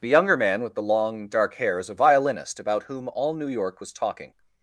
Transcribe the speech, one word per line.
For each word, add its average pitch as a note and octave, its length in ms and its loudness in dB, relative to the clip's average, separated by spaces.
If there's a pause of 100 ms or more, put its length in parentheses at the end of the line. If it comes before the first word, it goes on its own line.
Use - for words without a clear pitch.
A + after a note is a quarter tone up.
The A#2 80 -8
younger F3 260 6
man, G#2+ 280 0
with A2 100 -10
the A2 80 -6
long, A2 460 0
dark G#2 260 0
hair, G2+ 240 -2
is F2+ 100 -6
a G#2+ 60 -12
violinist C#3 640 2
about G#2 240 -2
whom C3 260 -12
all C#3+ 260 -4
New D3+ 120 -6
York G2+ 360 -4
was G2 100 -14
talking. F#2+ 420 -6 (300)